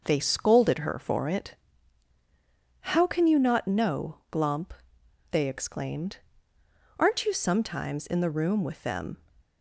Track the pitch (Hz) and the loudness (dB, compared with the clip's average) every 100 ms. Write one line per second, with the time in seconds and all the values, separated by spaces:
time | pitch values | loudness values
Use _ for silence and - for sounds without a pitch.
0 | - 143 - - 214 233 196 147 147 - | 0 -2 0 -2 6 6 6 0 -2 -6
1 | - 110 135 190 - - _ _ _ _ | -2 -2 0 -4 -6 -20 _ _ _ _
2 | _ _ _ _ _ _ _ _ - 320 | _ _ _ _ _ _ _ _ -2 2
3 | 349 - 330 302 254 240 - 196 220 139 | 2 4 4 4 4 2 0 0 0 -2
4 | 147 - _ 160 151 147 185 - _ _ | -6 -12 _ -2 0 -2 -6 -14 _ _
5 | _ _ _ 165 135 131 - 147 135 143 | _ _ _ -2 -2 -4 -10 -8 -6 -6
6 | 180 - _ _ _ _ _ _ _ - | -8 -10 _ _ _ _ _ _ _ 0
7 | 370 - 214 196 - 190 220 151 143 147 | 0 2 -4 -2 0 0 -2 -6 -4 -6
8 | - 175 175 151 165 208 143 - - 92 | -2 0 0 0 0 0 -2 -4 -6 -4
9 | 85 - _ - _ _ | -6 -12 _ -20 _ _